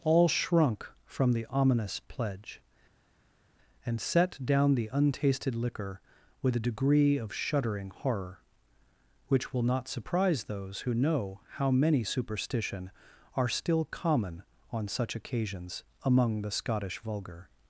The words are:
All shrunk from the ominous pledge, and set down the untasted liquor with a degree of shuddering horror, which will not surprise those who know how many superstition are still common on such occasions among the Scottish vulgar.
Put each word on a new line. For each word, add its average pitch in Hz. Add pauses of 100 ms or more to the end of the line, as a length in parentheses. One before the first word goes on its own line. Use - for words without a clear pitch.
All 165
shrunk 160 (200)
from 123
the 117
ominous 127
pledge, - (1200)
and 117
set -
down 139
the 113
untasted 139
liquor 110 (420)
with 127
a 117
degree 143
of 113
shuddering 107
horror, 95 (880)
which -
will 123
not 123
surprise 175
those 98
who 123
know 117 (160)
how 135
many 131
superstition 104 (440)
are 123
still 160
common 104 (280)
on 107
such -
occasions 101 (200)
among 120
the 104
Scottish 101
vulgar. 90 (200)